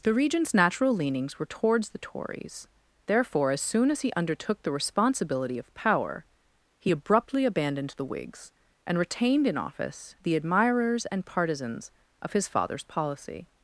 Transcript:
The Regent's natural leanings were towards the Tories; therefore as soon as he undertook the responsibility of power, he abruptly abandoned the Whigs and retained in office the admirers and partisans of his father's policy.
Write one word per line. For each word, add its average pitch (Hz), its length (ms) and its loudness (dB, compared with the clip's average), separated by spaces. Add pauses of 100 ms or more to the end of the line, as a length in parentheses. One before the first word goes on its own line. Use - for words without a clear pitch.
The 220 120 2
Regent's 302 380 2
natural 214 420 4
leanings 139 420 -2
were 156 80 -4
towards 226 440 0
the - 100 -12
Tories; - 680 -10 (380)
therefore 180 460 2
as 143 100 -2
soon 247 300 2
as 294 100 -2
he 254 120 -2
undertook 170 500 -2
the 160 80 0
responsibility 139 880 0
of - 160 -12
power, 110 500 0 (540)
he - 120 0
abruptly 220 540 2
abandoned 143 540 0
the 135 80 -4
Whigs - 480 -10 (320)
and 170 120 0
retained 254 480 2
in 165 120 0
office - 680 -6
the 165 140 2
admirers 233 680 2
and 190 180 -4
partisans 139 680 -4 (300)
of - 100 -8
his 202 160 0
father's - 380 -2
policy. - 640 -6 (140)